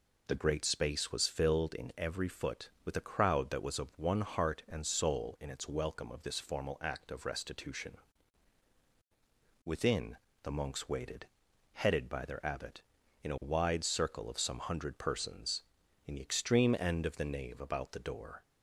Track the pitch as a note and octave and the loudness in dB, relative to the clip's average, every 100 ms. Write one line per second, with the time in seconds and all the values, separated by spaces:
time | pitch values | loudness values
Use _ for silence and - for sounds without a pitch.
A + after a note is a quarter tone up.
0 | _ _ - C#2 D#2 D2+ - - D2+ D2+ | _ _ -4 2 2 2 -2 0 0 0
1 | - - - - D#2+ D#2 D#2+ - - - | -4 0 0 4 6 6 2 -4 -8 -4
2 | E2 F2 F#2 - C#2+ - - _ - - | -4 0 -2 0 -2 -2 -12 _ -4 -4
3 | - - G2+ D2+ C2+ C2+ B1+ C#2+ C#2 - | -2 4 6 6 2 -2 -2 -4 -6 0
4 | D#2+ G2+ G#2 - D#2+ D#2 - D#2+ D#2 - | 2 2 2 2 2 0 -8 -6 -2 2
5 | E2 C2+ A#1 - D2 C2+ - D2 D#2 - | 2 2 -2 -8 -10 -8 -4 0 0 -2
6 | A#1 A#1+ - - - C#2+ C#2 - D#2+ - | -10 -8 -6 -6 -4 -4 -2 -2 -4 -4
7 | - C#2+ - - - C#2+ C#2 C2 - - | -8 -6 -4 -4 -6 -8 -8 -8 -10 -12
8 | _ _ _ _ _ _ _ _ _ _ | _ _ _ _ _ _ _ _ _ _
9 | _ _ _ _ _ _ - D#2+ A#2+ G2+ | _ _ _ _ _ _ -6 2 4 4
10 | A1+ - _ _ - D2 C#2 - - C2+ | -2 -10 _ _ -4 -2 -2 -4 -2 -2
11 | - - - _ _ _ _ - G#2+ D#2+ | -2 -10 -14 _ _ _ _ 0 2 2
12 | B1 C2 C2 C#2+ D2+ C#2 - - _ _ | 0 -6 -4 -4 -4 -4 -8 -14 _ _
13 | _ _ - C#2 C#2 D#2 E2+ E2+ - - | _ _ -4 -4 2 2 4 2 0 0
14 | D#2+ B1+ A1 - - B1+ - E2 D2 - | 0 0 -6 -4 -4 -4 -2 -2 -2 -2
15 | - - - - - - _ _ _ _ | -2 -2 -4 -6 -6 -6 _ _ _ _
16 | - C#2 C2+ - - A#2+ B2 A#2+ F2 E2+ | -8 -8 -2 -2 4 6 8 6 4 2
17 | D#2 - D2 C#2 B1 A#1+ C2+ C#2 B1+ - | 0 0 -2 -2 -4 -8 -4 -4 -4 -6
18 | - - G#2+ - _ _ | -6 -6 -10 -14 _ _